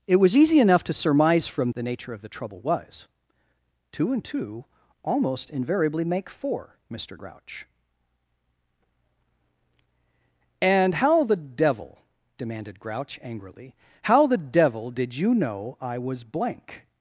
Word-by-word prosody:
It 185 - +5
was 185 +3 +5
easy 310 +2 +7
enough 185 -8 +6
to 165 - -3
surmise 160 +2 +3
from 125 -4 -2
the 120 - -7
nature 120 0 -7
of 110 -2 -12
the 110 - -14
trouble - - -12
was. - - -5 0.8
Two 260 - -2
and 240 - -2
two 120 - -8 0.4
almost 130 +3 -2
invariably 155 +3 -1
make 180 +3 -4
four, 280 - -7
Mister - - -10
Grouch." - - -16 2.9
"And 185 -1 +4
how 310 +4 +4
the 215 -4 +2
devil," 145 - -2 0.4
demanded 110 -4 -10
Grouch, 110 +6 -9
angrily 115 +2 -14 0.3
"how 260 +8 +6
the 255 -3 +1
devil 130 -6 +1
did 125 0 -5
you 210 - +2
know 125 - -3
I 125 -1 -7
was 125 0 -6
Blank?" 110 -2 -7
145 Hz, 135 wpm, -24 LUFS, 120-190 Hz, 2.9 s, easy